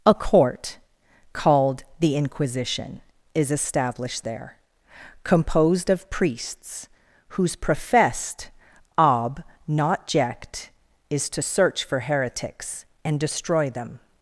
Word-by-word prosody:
A - - +8
court, - - +3 0.5
called 135 -3 +3 0.2
the 160 -4 +3
Inquisition, 135 -3 -3 0.3
is 150 -3 +1
established 125 -4 -2
there, 115 0 -10 0.7
composed 175 +1 +3
of 190 0 -1
priests, 125 - -4 0.5
whose 180 -4 0
professed - - +1 0.5
ob 120 +7 +3 0.2
not 150 -1 0
ject - - -2 0.4
is 145 -1 -1
to 150 - -4
search 185 +5 +2
for 135 -2 -3
heretics, 135 -4 -4 0.2
and 150 -1 -1
destroy 155 -1 0
them. 120 -1 -11
145 Hz, 100 wpm, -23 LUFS, 130-160 Hz, 0.7 s, A